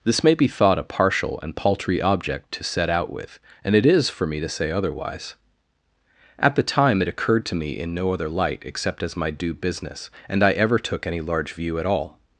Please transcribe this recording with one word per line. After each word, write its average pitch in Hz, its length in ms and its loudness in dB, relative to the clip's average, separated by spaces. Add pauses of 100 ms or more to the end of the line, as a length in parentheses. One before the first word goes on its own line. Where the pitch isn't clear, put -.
This - 200 0
may 160 100 6
be 156 140 2
thought 95 320 4
a - 40 -6
partial - 580 0
and - 160 -8
paltry 98 440 0
object 82 520 -2
to - 120 -10
set 85 260 -2
out 85 200 0
with; - 280 -12 (260)
and 101 120 4
it 107 100 8
is 156 240 6
for - 160 -2
me 76 140 -4
to 80 80 -2
say 80 240 -2
otherwise. 85 640 -4 (1040)
At 135 160 2
the 131 80 2
time, 127 380 2
it 85 60 0
occurred 113 400 0
to 95 80 -4
me 76 240 -4
in 85 140 -6
no 92 180 -2
other 82 180 -4
light 82 340 -2
except - 380 -6
as 85 140 -6
my 80 160 -2
due 82 220 -4
business, - 560 -6 (200)
and 98 140 4
I 98 80 6
ever 110 260 2
took - 300 -4
any 85 120 -2
large 80 340 -2
view 82 260 -4
at 85 80 -2
all. 80 320 -2 (220)